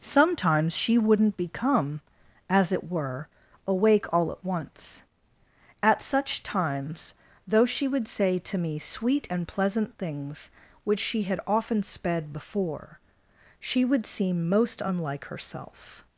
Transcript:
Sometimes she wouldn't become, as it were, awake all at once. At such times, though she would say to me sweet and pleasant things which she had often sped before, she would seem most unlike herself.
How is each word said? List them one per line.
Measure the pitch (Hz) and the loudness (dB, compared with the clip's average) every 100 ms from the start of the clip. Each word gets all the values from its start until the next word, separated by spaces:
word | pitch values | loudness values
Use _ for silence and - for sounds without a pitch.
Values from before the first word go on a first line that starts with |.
Sometimes | - 285 330 349 180 156 160 | 2 4 4 4 2 4 2
she | - - 233 | 0 2 2
wouldn't | 214 214 214 - | 4 4 4 2
become, | 175 - 254 254 139 151 _ _ - _ - | -6 -2 2 2 0 -6 _ _ -20 _ 2
as | 190 175 | 2 4
it | 190 160 | 0 -2
were, | 175 139 127 151 _ _ _ - | -4 -4 -6 -10 _ _ _ -4
awake | 185 220 208 - | 2 4 4 4
all | 170 165 | 0 0
at | - | -4
once. | 185 180 147 - - - _ _ _ _ _ _ _ _ | -4 -4 -4 -14 -16 -16 _ _ _ _ _ _ _ _
At | 208 208 | 2 2
such | - 269 277 - | 2 -2 0 -6
times, | - 202 160 139 139 160 - - _ _ - | -2 -2 0 -2 -6 -10 -12 -16 _ _ 2
though | 214 | 4
she | 240 - 269 | 4 2 0
would | 269 220 | 0 -4
say | - 190 185 | 0 2 2
to | - 190 | -2 -2
me | 165 151 | -2 -4
sweet | - - 226 285 - | -6 -2 0 0 -2
and | 180 170 | -6 -4
pleasant | - 196 214 214 - | 0 0 0 -4 -4
things | 175 143 143 151 - - - _ | -6 -6 -8 -10 -16 -20 -20 _
which | - 202 | -2 -2
she | - 226 | 0 -2
had | 190 190 | -2 -4
often | - 214 - 214 | 0 -2 0 -2
sped | 196 - 175 170 151 | -2 -4 -2 -2 -4
before, | 147 - 202 180 139 - - _ _ _ _ _ _ | -12 -6 -4 -4 -6 -12 -20 _ _ _ _ _ _
she | - 254 | -4 0
would | 247 277 | 2 2
seem | - - 185 175 170 | 0 -2 0 0 2
most | 202 233 - | 2 2 -2
unlike | 196 180 156 139 | -4 -2 -4 -6
herself. | - - - 135 - - - - _ | -8 -12 -10 -10 -12 -18 -20 -20 _